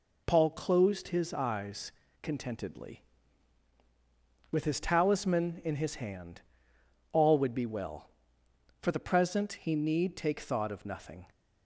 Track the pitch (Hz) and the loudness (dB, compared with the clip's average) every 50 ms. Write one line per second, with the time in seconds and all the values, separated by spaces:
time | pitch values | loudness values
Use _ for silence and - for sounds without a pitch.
0 | _ _ _ _ _ - 175 165 160 156 156 - - - 180 180 185 202 202 190 | _ _ _ _ _ 4 4 6 6 4 2 -4 0 2 6 6 6 6 4 0
1 | - - 175 175 170 165 - 143 135 120 110 101 101 101 101 - - - - _ | -6 -4 -2 -2 -2 -2 -2 -2 -2 -2 -2 -4 -4 -8 -10 -10 -12 -14 -16 _
2 | _ _ _ _ - - 151 131 - 131 117 - 107 87 - - - - - - | _ _ _ _ -6 -6 -6 -4 -4 -8 -6 -6 -6 -8 -8 -10 -14 -14 -14 -18
3 | _ _ _ _ _ _ _ _ _ _ _ _ _ _ _ _ _ _ _ _ | _ _ _ _ _ _ _ _ _ _ _ _ _ _ _ _ _ _ _ _
4 | _ _ _ _ _ _ _ _ _ _ - 151 - 156 135 - - - 175 170 | _ _ _ _ _ _ _ _ _ _ -2 -2 0 0 -4 -2 -2 2 2 4
5 | 180 196 208 190 - 190 175 170 170 170 170 180 - 165 151 135 156 151 - - | 4 4 2 2 2 2 2 2 2 0 -4 -6 -4 -4 -2 -2 -4 -4 -4 -6
6 | 123 104 95 90 87 85 90 - _ _ _ _ _ _ _ _ _ _ _ _ | -8 -8 -8 -8 -10 -14 -16 -18 _ _ _ _ _ _ _ _ _ _ _ _
7 | _ _ - 165 156 156 156 139 135 127 117 127 120 113 107 101 92 78 78 73 | _ _ 2 4 6 6 6 6 4 0 0 -2 -2 -2 -2 -4 -4 -4 -8 -12
8 | - _ _ _ _ _ _ _ _ _ _ _ _ _ _ _ - 180 - 185 | -14 _ _ _ _ _ _ _ _ _ _ _ _ _ _ _ -4 -2 -2 -2
9 | - - 185 180 180 175 - 202 208 202 - - - 165 160 151 151 156 156 165 | -4 2 2 4 4 4 0 -2 -2 -2 -8 -6 -2 -2 0 2 2 2 2 2
10 | 175 185 175 - - 151 151 - - - 135 110 107 107 104 92 - 101 95 - | 0 0 -2 -2 -2 -2 -2 -2 -4 -4 -2 -2 0 -2 -4 -8 -6 -8 -8 -8
11 | - - 78 90 90 - _ _ _ _ _ _ _ | -10 -14 -14 -16 -16 -20 _ _ _ _ _ _ _